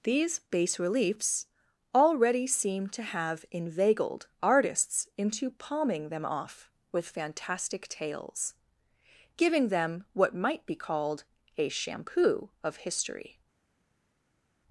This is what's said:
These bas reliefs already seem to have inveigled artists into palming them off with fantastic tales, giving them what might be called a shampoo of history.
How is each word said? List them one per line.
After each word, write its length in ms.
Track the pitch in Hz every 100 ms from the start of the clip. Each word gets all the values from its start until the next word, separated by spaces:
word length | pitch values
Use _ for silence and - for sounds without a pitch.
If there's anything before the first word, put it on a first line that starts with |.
These 360 | - 269 330 -
bas 400 | _ 180 175 -
reliefs 640 | 175 254 240 214 - - - _ _ _ _
already 540 | 247 311 302 233 247 262
seem 400 | - 202 190 196
to 160 | -
have 420 | 214 175 165 160 -
inveigled 760 | 175 170 160 202 220 - - - _
artists 680 | 185 277 240 - - - -
into 360 | - 208 - 254
palming 580 | - - 294 294 160 151
them 160 | 156
off 460 | 151 151 - - - _ _
with 160 | 170 170
fantastic 800 | - 151 156 - 180 - 196 -
tales, 680 | - 156 147 - - - - _ _ _ _ _ - _ -
giving 300 | 339 320 240
them 380 | 180 165 170 -
what 200 | 185 190
might 320 | 180 220 311
be 100 | -
called 500 | 156 - 156 151 151 - _ _ -
a 120 | 143
shampoo 800 | - - - - - 269 - 202 _
of 140 | 156 -
history. 640 | 180 - - 50 - _ _ _ _ _ _ _ _ _ _ _ _ _ _